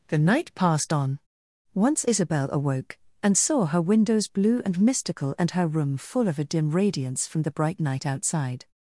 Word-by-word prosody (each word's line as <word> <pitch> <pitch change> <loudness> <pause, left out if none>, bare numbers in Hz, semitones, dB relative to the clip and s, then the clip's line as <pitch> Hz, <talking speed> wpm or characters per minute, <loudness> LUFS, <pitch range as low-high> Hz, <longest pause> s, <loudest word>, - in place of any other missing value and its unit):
The 160 - -1
night 220 - +2
passed 165 -4 +1
on. 140 -2 -1 0.5
Once 270 +8 +2
Isabel 170 - 0
awoke, 140 -3 -3 0.3
and 200 -2 +4
saw 275 - +4
her 175 +2 +1
windows 215 +2 +3
blue 215 +5 +1
and 190 -2 -2
mystical 175 - +1
and 175 -2 0
her 180 0 0
room 150 -3 -2
full 240 - -2
of 160 - -4
a 150 - -1
dim 155 0 -1
radiance 155 -9 0
from 160 - -3
the 160 - -3
bright 155 +2 -3
night 135 -3 -3
outside. 135 -2 -3
165 Hz, 185 wpm, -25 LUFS, 145-205 Hz, 0.5 s, and